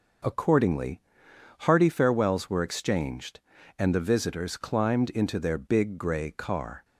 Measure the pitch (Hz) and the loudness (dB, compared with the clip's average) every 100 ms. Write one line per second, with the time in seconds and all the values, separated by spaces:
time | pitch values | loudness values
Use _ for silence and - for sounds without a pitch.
0 | _ _ 131 - - 151 101 73 64 87 | _ _ -6 -2 2 4 4 0 -4 -8
1 | _ _ - - - _ - 165 170 - | _ _ -20 -20 -20 _ 2 4 4 4
2 | 127 117 101 92 - 90 85 - - 95 | 2 4 2 0 -2 -2 -2 -4 -2 -2
3 | 69 62 - - _ _ - - 92 90 | -2 -6 -14 -18 _ _ -20 -2 0 2
4 | 85 117 87 82 90 - - 113 107 120 | 2 0 0 -6 -8 -8 -4 0 0 0
5 | 123 113 104 95 82 80 67 113 104 92 | 0 0 -2 0 -2 -4 0 0 2 -4
6 | 87 78 78 - - 90 58 64 _ | -4 -4 -4 -8 -6 -4 -6 -12 _